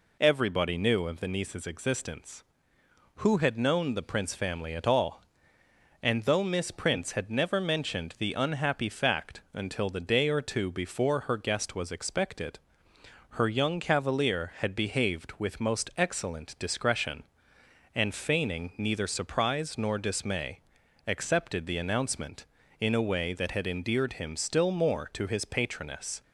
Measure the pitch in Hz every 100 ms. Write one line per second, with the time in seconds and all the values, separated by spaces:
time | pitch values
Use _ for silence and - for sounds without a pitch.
0 | _ _ 151 139 113 90 87 87 107 110
1 | 85 82 92 95 95 90 87 82 127 127
2 | - 78 - - _ _ _ _ _ _
3 | _ - 208 202 143 110 127 170 160 104
4 | 87 110 92 - 95 85 80 82 117 127
5 | 87 - _ _ _ _ _ _ _ _
6 | 123 113 113 165 196 180 170 - 160 101
7 | - - 101 117 175 196 180 156 143 92
8 | 82 - 104 - 143 147 147 - 113 -
9 | 135 95 - - _ 104 92 - 101 92
10 | 87 117 151 147 139 123 95 90 90 -
11 | 131 143 - 113 107 107 - 95 87 85
12 | - - 190 - 76 - _ _ _ _
13 | - - - - 113 113 147 175 - 147
14 | 135 135 139 90 82 - 107 98 107 131
15 | 113 82 - - 101 - 113 113 - -
16 | 180 - 92 82 78 - 90 - 123 117
17 | - 73 - _ _ _ - - _ -
18 | 104 - - 156 135 85 85 - 107 107
19 | 98 - 92 - 117 143 156 - 107 107
20 | 104 95 101 92 67 - _ _ _ _
21 | - 95 - 170 - 92 82 85 87 113
22 | 131 - 78 - - _ _ _ 110 117
23 | 110 90 85 90 90 104 90 90 87 120
24 | 131 - 80 80 - 156 180 180 165 87
25 | 76 - 98 104 - - 120 - 76 71
26 | - - _